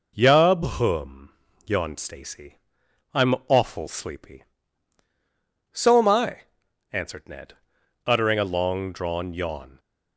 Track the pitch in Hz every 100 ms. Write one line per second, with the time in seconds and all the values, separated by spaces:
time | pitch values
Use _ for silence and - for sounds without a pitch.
0 | _ - 123 151 170 185 139 - 117 82
1 | 69 67 69 _ _ _ - 98 80 73
2 | - 71 78 - 73 _ _ _ _ _
3 | _ 143 127 127 _ 131 - - 78 -
4 | 87 73 - 67 _ _ _ _ _ _
5 | _ _ _ _ _ _ _ - 233 240
6 | 214 214 240 - _ _ _ _ _ 98
7 | 82 - - 69 71 _ _ _ _ _
8 | - 117 110 107 101 87 90 95 95 90
9 | 87 85 90 87 87 76 65 67 _ _
10 | _